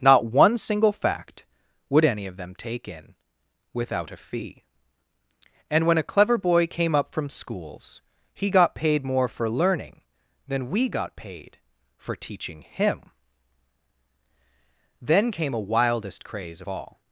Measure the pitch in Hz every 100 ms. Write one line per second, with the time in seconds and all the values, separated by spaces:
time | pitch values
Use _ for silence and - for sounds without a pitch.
0 | 135 131 117 123 180 233 - 208 214 202
1 | 104 - - - _ _ _ _ _ 143
2 | 151 107 98 92 90 92 117 120 - 82
3 | 85 - _ _ _ _ _ 120 120 98
4 | 82 95 - 120 104 - _ _ _ _
5 | _ _ _ _ _ _ _ 165 165 160
6 | - - 208 233 180 170 170 - 165 147
7 | - - 143 - - 101 78 - - -
8 | _ _ _ - 202 185 175 - 156 151
9 | 135 131 127 - 113 120 185 165 82 -
10 | _ _ _ _ - 135 127 196 254 123
11 | 87 - 107 87 - _ _ _ _ _
12 | - 110 - 104 - 78 - - 202 90
13 | - _ _ _ _ _ _ _ _ _
14 | _ _ _ _ _ _ _ _ _ _
15 | 120 175 240 185 147 120 101 113 120 120
16 | 98 - - 104 87 82 92 92 - _
17 | _